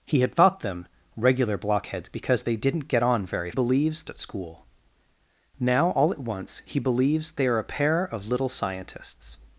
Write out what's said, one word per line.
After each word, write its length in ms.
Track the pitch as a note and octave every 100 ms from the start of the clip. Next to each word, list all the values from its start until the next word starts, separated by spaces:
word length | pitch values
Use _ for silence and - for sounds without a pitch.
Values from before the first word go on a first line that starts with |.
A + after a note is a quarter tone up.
He 160 | - C#3
had 140 | B2+
thought 240 | - F#3 F#3
them 260 | A2 F2+ F2 _ _
regular 420 | - A#2+ B2+ A2+ G2
blockheads 520 | G#2 G#2 - F#2 -
because 340 | A#2 - B2+
they 120 | -
didn't 320 | A2+ C3+ D#3 -
get 160 | A#2+
on 220 | B2 A#2
very 260 | F#2+ F#2+ F2
believes 540 | G#2 A#2+ C3 D#3 D#3 -
at 80 | -
school. 480 | - G2+ E2+ E2 - _ _ _ _ _ _ _ _ -
Now, 320 | B2 B2 F3
all 200 | D#3 D#3
at 80 | -
once, 420 | A#2+ G2 G2 -
he 140 | - C#3+
believes 540 | B2+ A#2+ C3+ D#3 D#3
they 140 | - C3
are 120 | A#2
a 40 |
pair 400 | - - D3 E3
of 220 | F#3 G#2+ G#2
little 220 | B2 C3
scientists. 880 | - G2 F#2+ F2+ - - - - - -